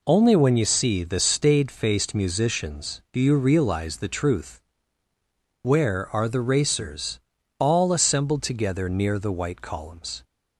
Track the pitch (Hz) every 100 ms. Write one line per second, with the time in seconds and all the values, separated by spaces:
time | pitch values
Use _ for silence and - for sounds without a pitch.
0 | - 180 233 202 135 120 107 - 123 95
1 | 85 92 - - 147 147 135 - 113 104
2 | - 107 95 90 117 - 76 73 - -
3 | _ 123 131 147 131 160 123 82 82 -
4 | 101 - 143 98 - - _ _ _ _
5 | _ _ _ _ _ _ 123 151 131 92
6 | 95 107 113 123 120 135 143 - 80 76
7 | - - _ _ _ _ 139 170 180 175
8 | - 143 143 147 - 120 101 92 92 95
9 | 101 104 104 87 87 90 - 85 82 82
10 | - - _ _ _